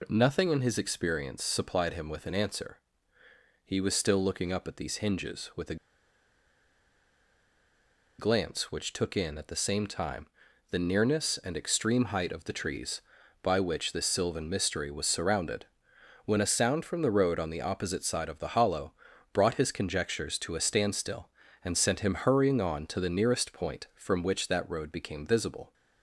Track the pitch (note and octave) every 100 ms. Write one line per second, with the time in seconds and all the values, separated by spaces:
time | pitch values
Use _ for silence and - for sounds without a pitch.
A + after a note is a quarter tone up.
0 | - G#2+ B2+ C#3 F#3 C#3+ B2 G#2+ F#2+ -
1 | F2 D#2+ C#2 - - - - F#2 E2+ E2
2 | D#2 D2+ E2+ F#2 G2+ - - - _ _
3 | _ _ - - _ _ _ F#2+ F#2+ -
4 | - G2 F#2+ - F2 F#2 - - D2 -
5 | G#2+ F#2+ - - - - - D#2+ _ _
6 | _ _ _ _ _ _ _ _ _ _
7 | _ _ _ _ _ _ _ _ _ _
8 | _ - G#2 A2+ - - - D#2 - -
9 | A2 G#2+ E2 D2 - E2 - G2+ G#2 -
10 | D#2+ B1 - _ - _ _ F2+ F2 G2
11 | A#2 D#3 - - F#2+ D#2 - - A2 B2
12 | A2+ G2 F2 - - - - B1 B1+ -
13 | _ - - _ F#2 F#2+ F2+ D#2 - E2+
14 | - - F2 D#2+ D#2 F#2+ - - C#2+ D2
15 | - - E2+ G#2 D2+ A#1+ - _ _ -
16 | - - - G#2+ G2+ - A#2+ D3+ - E3+
17 | D3 G2+ F2+ E2 D#2+ E2 E2+ F#2+ G2 F2+
18 | - E2+ D#2+ D#2 D#2 A#2 A#2 D#2+ C#2+ _
19 | - - _ - G#2+ - C3 - F#2+ F#2
20 | E2+ - D#2 - - D#2+ - G#2+ G#2 -
21 | - - - _ - - F2+ E2+ - F#2+
22 | G2+ F2+ - C3+ C3+ C3 F#2 D2 D#2+ -
23 | F2+ F2+ A#2 A#2+ - - E2 C2 - _
24 | - F#2 F2 F#2+ - F2+ - E2 D2+ F2
25 | - D2+ D2+ A2+ F2+ - - _ _ _